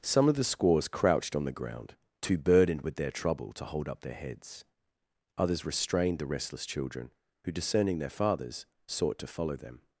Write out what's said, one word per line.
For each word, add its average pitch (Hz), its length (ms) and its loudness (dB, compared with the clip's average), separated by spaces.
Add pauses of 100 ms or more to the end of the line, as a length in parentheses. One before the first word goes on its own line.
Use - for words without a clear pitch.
Some 139 240 6
of 151 80 4
the 139 80 0
squaws 85 440 4
crouched - 480 2
on 73 100 0
the 67 60 -4
ground, 58 420 -8 (300)
too 95 160 2
burdened 87 420 6
with 78 140 -4
their 71 160 -2
trouble 65 420 -4
to - 120 -10
hold 76 220 -4
up 65 140 -8
their 64 140 -10
heads; - 500 -12 (720)
others 87 260 2
restrained 87 540 0
the 76 80 -4
restless 71 400 -6
children 64 460 -6 (340)
who, 92 60 -4
discerning 90 480 0
their 69 100 -4
fathers, 71 560 -2 (220)
sought - 320 -2
to 71 80 -10
follow 78 280 -4
them. 60 280 -14 (160)